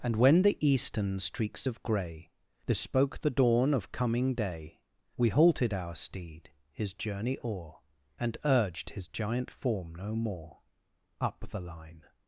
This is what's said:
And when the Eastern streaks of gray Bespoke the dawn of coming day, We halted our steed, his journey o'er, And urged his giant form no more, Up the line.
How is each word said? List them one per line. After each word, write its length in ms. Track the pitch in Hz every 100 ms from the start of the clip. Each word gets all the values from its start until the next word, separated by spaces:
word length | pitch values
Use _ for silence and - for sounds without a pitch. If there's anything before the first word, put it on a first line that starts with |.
And 120 | 147
when 260 | 110 127 170
the 160 | 196 -
Eastern 540 | 151 135 - - 98 95
streaks 480 | - - 107 -
of 180 | 131 120
gray 460 | - 107 87 80 - _ _ _ -
Bespoke 540 | 113 - 131 139 -
the 100 | 151
dawn 420 | 131 123 117 135
of 180 | 135 -
coming 440 | - 123 117 131
day, 480 | 120 101 82 78 _ _ _ _ -
We 120 | 120
halted 440 | 110 170 - 120
our 220 | 98 87
steed, 560 | 85 - 98 85 80 - _ _
his 220 | - 101
journey 440 | - 110 98 117 131
o'er, 360 | 120 98 80 - _ _ _ _
And 180 | 120 -
urged 460 | 151 131 98 82 -
his 160 | 101 -
giant 440 | - 107 120 -
form 440 | - 127 104 85
no 200 | 82 101
more, 460 | 113 113 90 80 - _ _ _ _ _ _
Up 200 | 120 - -
the 120 | 101
line. 480 | 90 82 78 82 _ _